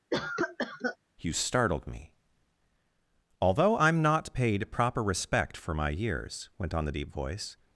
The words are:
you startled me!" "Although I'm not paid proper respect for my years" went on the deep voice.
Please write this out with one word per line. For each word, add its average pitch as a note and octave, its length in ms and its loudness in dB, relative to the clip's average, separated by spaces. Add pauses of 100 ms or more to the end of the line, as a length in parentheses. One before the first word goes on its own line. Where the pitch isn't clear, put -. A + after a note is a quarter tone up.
(1200)
you E2 80 0
startled F2+ 520 0
me!" A#1+ 280 -12 (1300)
"Although D3+ 360 4
I'm D#3+ 280 4
not D#3 320 2
paid A2+ 400 0
proper A#2+ 320 0
respect G2 520 0
for - 160 -8
my D2+ 180 0
years" D#2+ 680 -6
went E2 160 -4
on D#2+ 120 0
the D2 60 -2
deep C#2+ 220 -6
voice. D2 460 -6 (180)